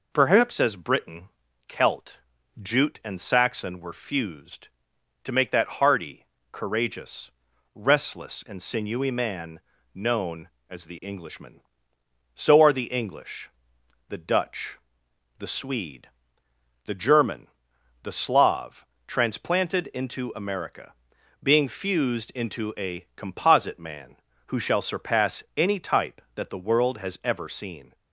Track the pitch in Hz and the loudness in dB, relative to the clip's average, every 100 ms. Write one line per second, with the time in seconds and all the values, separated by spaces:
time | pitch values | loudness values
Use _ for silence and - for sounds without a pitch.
0 | _ - 135 202 233 - 123 95 85 135 | _ 2 6 6 4 0 0 0 -2 -2
1 | - 82 95 _ _ _ - - 123 78 | -2 -18 -18 _ _ _ -20 2 2 2
2 | - - _ _ _ - 98 120 147 - | -12 -20 _ _ _ -14 0 2 2 0
3 | 104 92 - 123 123 - 92 90 85 - | -10 -8 0 2 2 0 -8 -8 -12 -14
4 | - 143 104 76 71 - - _ _ _ | -4 -4 -4 -8 -16 -20 -20 _ _ _
5 | _ _ - 123 127 120 104 - 143 127 | _ _ -4 -2 2 0 0 2 2 2
6 | 78 - _ _ _ - 101 107 120 92 | -2 -14 _ _ _ -10 -4 -2 -2 -6
7 | 69 - - _ _ _ _ 104 110 143 | -12 -12 -14 _ _ _ _ -2 4 4
8 | - - 71 - - 95 - 113 104 120 | 2 -8 -10 -10 -10 -10 -6 -4 -4 -4
9 | 135 123 117 92 82 82 _ _ _ 95 | -2 -2 -4 -4 -10 -14 _ _ _ -6
10 | 113 117 90 82 80 _ _ 90 85 87 | -2 0 -2 -6 -14 _ _ -14 -12 -12
11 | 101 98 80 - 62 - _ _ _ _ | -10 -10 -12 -14 -16 -20 _ _ _ _
12 | _ _ _ - - 151 151 135 120 123 | _ _ _ -4 6 8 8 6 -2 -4
13 | 107 76 - - - _ _ _ _ _ | -4 -8 -14 -14 -14 _ _ _ _ _
14 | _ 95 82 110 - - - - _ _ | _ -10 2 2 2 -10 -12 -12 _ _
15 | _ _ _ _ 98 - 135 127 82 65 | _ _ _ _ -6 -6 -4 -4 -6 -12
16 | - _ _ _ _ _ _ _ - 95 | -20 _ _ _ _ _ _ _ -8 -4
17 | 110 151 123 65 53 _ _ _ _ _ | 6 6 6 -2 -12 _ _ _ _ _
18 | 101 - - 131 127 71 62 - _ _ | -8 -6 2 6 6 4 -8 -16 _ _
19 | - - 117 - - 180 180 185 175 127 | -6 0 0 -2 -2 -2 0 -2 -4 -6
20 | 127 - 127 113 98 95 80 - - _ | -6 -6 -6 -6 -4 -4 -6 -10 -20 _
21 | _ _ _ _ 131 151 135 - 196 185 | _ _ _ _ 4 4 4 -4 -2 0
22 | 131 120 - 127 117 - 107 107 95 90 | 0 -2 -4 -6 -6 -4 -6 -4 -6 -6
23 | _ - 98 - 165 147 98 78 82 76 | _ -10 -10 0 6 6 4 -8 -12 -12
24 | 64 - _ _ _ 123 - 107 - 98 | -16 -20 _ _ _ -4 0 0 0 -8
25 | - 117 104 - - - 180 208 - 135 | -2 2 2 -2 -6 -2 0 0 0 0
26 | 78 - _ - 98 95 95 117 123 117 | 0 -10 _ -10 -8 -6 0 2 2 -2
27 | 95 - 123 107 80 - 101 80 65 _ | -8 -6 -4 -4 -6 -10 -10 -12 -18 _
28 | _ | _